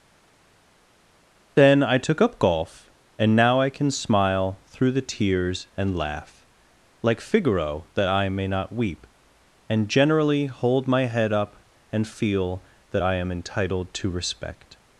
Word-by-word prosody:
Then 140 -1 +8
I 130 -1 +3
took 155 +5 -1
up 235 +3 +3
golf, 80 -1 -1 0.3
and 110 0 +4
now 120 +3 +5
I 135 - +2
can 140 +1 -1
smile 95 -7 0
through 130 -1 0
the 135 +1 -1
tears 95 -6 -2
and 95 -1 -2
laugh, 75 -2 -7 0.6
like 115 -1 +1
Figaro, 90 - -1
that - - 0
I 95 0 +1
may 95 0 -3
not 95 0 -4
weep, 110 -8 -4 0.6
and 110 -1 0
generally 145 +2 +3
hold 130 +1 -1
my 130 0 +3
head 115 -3 -1
up 105 0 -3 0.3
and 110 0 -2
feel 100 -4 -3 0.2
that - - -2
I 95 +1 +1
am 90 0 -4
entitled 90 0 -4
to 105 - -4
respect. 90 0 -7
105 Hz, 145 wpm, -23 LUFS, 95-130 Hz, 0.6 s, Then